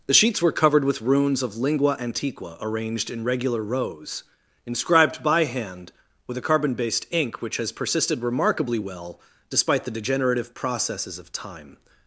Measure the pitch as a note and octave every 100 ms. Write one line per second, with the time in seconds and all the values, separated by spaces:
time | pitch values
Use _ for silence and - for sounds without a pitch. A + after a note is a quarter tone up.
0 | - C3 A3+ G#3 E3+ - D#3 D3 C#3 -
1 | A2+ C#3 C#3+ C3+ B2 G#2+ C3+ D3+ C#3+ C#3
2 | A#2+ - C#3 - F2 E2 A2 A2 A2+ A2+
3 | - A#2 A2+ B2+ B2+ A#2 G#2 B2+ A2+ D#2
4 | D#2 - _ _ _ _ - A#2+ - E3
5 | D#3 - D3 E3 D3 B2 G2+ F2+ F2+ _
6 | _ _ - B2 A2 D#3 C#3 A#2 A#2 -
7 | - E3+ B2+ - A2+ - A2+ - - E3
8 | - C#3 A#2+ B2+ F#3+ - B2+ A#2 G2 F2+
9 | F2 E2+ _ _ _ C3+ - C#3 - A2+
10 | A2 C3+ B2+ B2 A2 - C3 A#2+ - G2
11 | G2+ F2 E2+ - G#2 E2+ D2 C2+ _ _